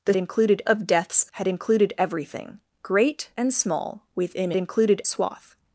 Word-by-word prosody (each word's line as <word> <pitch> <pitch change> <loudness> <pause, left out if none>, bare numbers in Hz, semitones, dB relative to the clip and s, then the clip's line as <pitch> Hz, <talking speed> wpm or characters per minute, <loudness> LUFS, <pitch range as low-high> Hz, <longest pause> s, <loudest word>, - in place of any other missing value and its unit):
The 200 - +4
included 205 +3 +2
of 215 -3 +2
death's 175 +1 +3
had 195 - -6
included 205 +3 +2
everything, 185 - -5 0.2
great 230 +10 +1
and 250 +2 0
small, 230 -4 -2
within 180 0 -3
included 205 +3 +2
swath. - - -3
200 Hz, 135 wpm, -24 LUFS, 185-225 Hz, 0.2 s, The